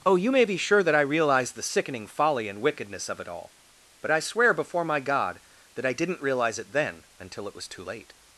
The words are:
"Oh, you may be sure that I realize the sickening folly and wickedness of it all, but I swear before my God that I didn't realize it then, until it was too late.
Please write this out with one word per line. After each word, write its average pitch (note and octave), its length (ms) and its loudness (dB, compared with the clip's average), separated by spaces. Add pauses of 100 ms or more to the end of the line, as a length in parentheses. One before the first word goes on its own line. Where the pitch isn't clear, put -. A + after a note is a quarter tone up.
"Oh, F#3+ 100 6
you F#3+ 160 2
may C4 140 6
be F#3+ 120 -2
sure G3+ 260 4
that D#3+ 120 4
I D3 60 6
realize C#3+ 500 2
the A2+ 100 -12
sickening B2+ 460 -4
folly D3 400 0
and G2+ 140 -8
wickedness A2 480 -4
of F#2+ 100 -6
it F2+ 80 -10
all, F2 260 -12 (480)
but - 80 -4
I D#3 100 2
swear A3 340 2
before E3 300 -2
my D#3 160 0
God B2+ 400 -2 (360)
that A#2+ 100 -6
I C3 80 0
didn't E3+ 280 -2
realize B2 360 0
it G#2 140 -10
then, G2+ 340 -2 (140)
until G2+ 280 -12
it G2 80 -12
was F#2 120 -12
too - 160 -14
late. F2+ 340 -14 (220)